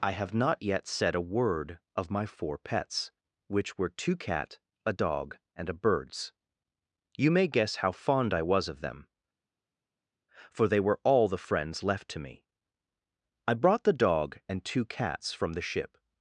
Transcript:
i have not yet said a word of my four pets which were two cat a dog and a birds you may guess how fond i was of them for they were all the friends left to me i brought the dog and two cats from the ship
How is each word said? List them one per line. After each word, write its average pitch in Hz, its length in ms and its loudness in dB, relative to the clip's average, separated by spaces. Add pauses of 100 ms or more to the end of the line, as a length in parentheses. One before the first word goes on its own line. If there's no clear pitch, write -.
i 101 80 0
have 95 220 -4
not 123 280 0
yet 98 260 -2
said 90 260 0
a 87 80 0
word 87 560 -2 (180)
of 92 140 -4
my 101 160 -2
four 78 320 -6
pets - 540 -6 (360)
which 101 300 -2
were 92 120 0
two - 260 -2
cat 82 420 -6 (260)
a 110 100 -2
dog 76 440 -2 (220)
and 85 100 -6
a 90 60 -6
birds 85 580 -2 (880)
you 143 140 4
may 185 160 4
guess 117 300 0
how 95 140 0
fond 127 420 0
i 85 80 0
was 87 280 2
of 69 100 -12
them 71 300 -10 (1400)
for 113 160 4
they 104 140 4
were 98 220 2
all 123 260 6
the 92 80 -2
friends 80 460 -2
left 95 260 0
to - 100 -10
me 67 260 -14 (1000)
i 120 60 2
brought 175 320 2
the 202 80 6
dog 82 460 2 (100)
and 95 160 -6
two 120 220 -2
cats - 460 -6
from 85 200 -2
the 87 80 -4
ship - 380 -6 (220)